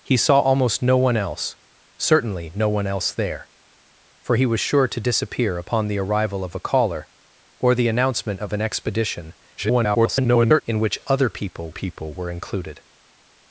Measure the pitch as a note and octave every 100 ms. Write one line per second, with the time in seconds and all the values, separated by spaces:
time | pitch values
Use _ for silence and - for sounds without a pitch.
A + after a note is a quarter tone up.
0 | - B2+ - C#3 C3+ C3+ B2+ - B2+ C3
1 | C3 A#2 F#2+ D2+ - - _ _ _ _
2 | - D#3 A2+ F#2 E2 F#2 G#2+ G#2 G2+ G2
3 | - - G2 D2+ - _ _ _ _ _
4 | _ _ - A#2 B2+ A2+ - C#3+ C3 -
5 | A2+ - A2 - A2+ F2 - A2+ G#2+ G2+
6 | F#2+ G#2 G#2+ G2 F#2 F2+ - C3 A2 E2
7 | - _ _ _ _ _ B2 B2 A#2 A2+
8 | C3 B2 - F#2+ G2+ G#2 A2 - - G2+
9 | A2 - D#2+ - _ - G#2+ B2 A2 G#2
10 | A2+ - B2+ A#2+ A#2 D3+ - A2 G#2+ -
11 | - C3+ B2 - G2 - E2 - F#2+ -
12 | D#2+ F2 F2 F2 - G2+ D#2+ D2 _ _
13 | _ _ _ _ _